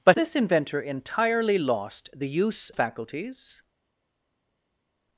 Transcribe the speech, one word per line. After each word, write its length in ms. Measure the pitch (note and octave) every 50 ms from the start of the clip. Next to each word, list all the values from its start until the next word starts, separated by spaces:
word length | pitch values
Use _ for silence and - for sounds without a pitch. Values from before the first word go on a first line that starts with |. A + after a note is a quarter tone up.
| _
But 120 | F#3+ F3
this 220 | - E4 - -
inventor 460 | D4+ A#3 F3+ F3+ D#3 C#3+ - - D3
entirely 760 | A#2 C#3+ C#3 C3+ - - - - A3+ A3+ A3+ A#3 A3+ G#3+ G3+ F#3+
lost 500 | D3 B2+ A#2+ G#2 G2+ - - - - - -
the 120 | C3 C#3+
use 440 | C3+ C#3 E3 G3+ A3 G#3+ - - -
faculties?" 920 | - - B2+ A2+ - - A2+ - - D3 G3+ B3+ C4 - - - - - _ _ _ _ _ _ _ _ _ _ _ _ _ _ _ _ _ _ _ _ _ _ _ _ _ _ _ _ _ _ _